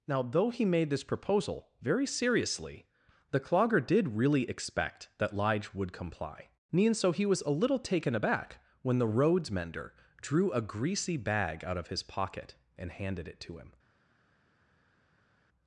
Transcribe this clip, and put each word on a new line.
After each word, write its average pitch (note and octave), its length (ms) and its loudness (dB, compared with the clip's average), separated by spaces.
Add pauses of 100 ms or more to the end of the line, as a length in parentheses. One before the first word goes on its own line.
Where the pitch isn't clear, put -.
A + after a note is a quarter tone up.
Now, C3+ 140 0
though D3 280 2
he A#3+ 160 0
made E3+ 240 4
this C#3 140 0
proposal B2 680 -2 (100)
very G#3+ 240 2
seriously, B2 840 -2 (440)
the C#3 80 2
Clogger F#3+ 460 2
did F#3 240 4
really B2+ 400 2
expect - 680 -4
that G#2 160 -2
Lige G#2 400 0
would F#2 200 -4
comply; D#2+ 560 -10 (240)
and G#3+ 220 4
so F#3+ 160 2
he G3+ 140 0
was G3 160 2
a - 80 -2
little A#3 300 2
taken D#3 360 0
aback B2+ 500 -4 (180)
when B2 180 2
the A#2+ 80 4
roads D3 440 2
mender E2+ 440 -6 (260)
drew F3 300 2
a A#2+ 100 0
greasy D3 560 -4
bag G2 460 -2
out F2+ 140 -2
of E2+ 100 -6
his - 160 -6
pocket - 520 -6 (220)
and F2 140 -10
handed F#2+ 360 -6
it - 140 -16
to E2+ 160 -12
him. C2 160 -20 (1900)